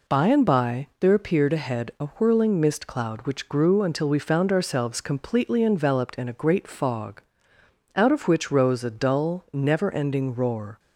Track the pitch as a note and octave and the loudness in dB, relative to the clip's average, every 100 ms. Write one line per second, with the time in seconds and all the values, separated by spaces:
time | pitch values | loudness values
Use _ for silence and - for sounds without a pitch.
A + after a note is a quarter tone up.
0 | _ C#3 F3 D4 A3 C3 A#2+ A#2+ C#3+ _ | _ 2 4 4 4 2 2 -4 -8 _
1 | F#3 G#3 - D#3+ C#3+ E3 B2+ A#2+ A#2+ _ | 2 2 2 2 2 0 -2 -6 -6 _
2 | D3 - A3+ A3+ A3 F#3+ D3+ D3 - C3 | -12 -2 2 4 2 2 2 0 -8 -6
3 | A2+ A2 - C3+ - D3 E3 G3 F#3+ D3 | -6 -6 -6 -6 -4 2 4 4 0 -2
4 | D3+ D3 - E3 F#3+ F#3+ F3 C3 A#2+ - | 0 0 0 0 2 0 0 -2 -2 -6
5 | - C#3 - A#3+ A#3+ A#3 A3+ G3 C#3+ C3 | -6 -6 -2 -2 0 0 0 0 0 0
6 | B2 - B2 A#2 D#3 E3+ - - C3+ A2+ | -2 -6 -8 -2 0 0 -4 -6 -4 -4
7 | G#2+ G2+ _ _ _ _ _ _ _ - | -8 -14 _ _ _ _ _ _ _ 0
8 | A#3+ D4+ - D#3+ - C#3 C3 B2+ A#2+ A2 | 2 2 2 0 2 2 2 0 -4 -2
9 | C3 C#3 D#3 F3+ _ C#3 C#3 D#3 G3 - | 0 0 -2 -6 _ -4 0 0 0 -2
10 | C#3+ C#3 C3+ A#2+ B2 A2 G#2 A2 _ | -2 -2 -4 -2 -2 -2 -8 -16 _